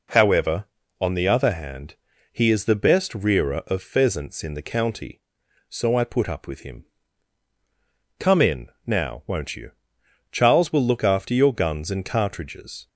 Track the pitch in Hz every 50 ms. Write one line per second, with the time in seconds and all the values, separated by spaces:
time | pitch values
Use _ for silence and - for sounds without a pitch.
0 | _ _ - 120 107 104 95 85 80 80 80 95 - _ _ _ _ _ _ _
1 | 95 90 92 90 90 95 110 131 143 120 90 82 76 69 67 67 73 78 - _
2 | _ _ _ _ _ _ _ - 120 113 110 104 - - 107 104 - 104 170 190
3 | - - - 101 98 107 101 90 78 69 69 80 - - 95 92 - - - 135
4 | 135 120 95 80 71 - - - - 78 76 73 - - - 117 113 117 107 -
5 | 76 65 62 _ _ _ _ _ _ _ _ _ _ _ - - - 113 120 123
6 | 120 - - 123 104 85 80 73 - - 69 - - 69 60 58 - _ _ _
7 | _ _ _ _ _ _ _ _ _ _ _ _ _ _ _ _ _ _ _ _
8 | _ _ _ _ - 185 190 175 131 90 71 64 57 - _ _ _ 113 110 92
9 | 78 64 57 60 _ - 95 80 71 - - 58 57 55 _ _ _ _ _ _
10 | _ _ _ _ _ _ - - 123 117 135 165 175 - - 147 127 120 123 -
11 | - 101 98 95 - - 123 123 135 143 123 - 87 80 76 76 80 85 98 95
12 | 92 - - 117 104 98 - - 78 69 - - - - - - - _ _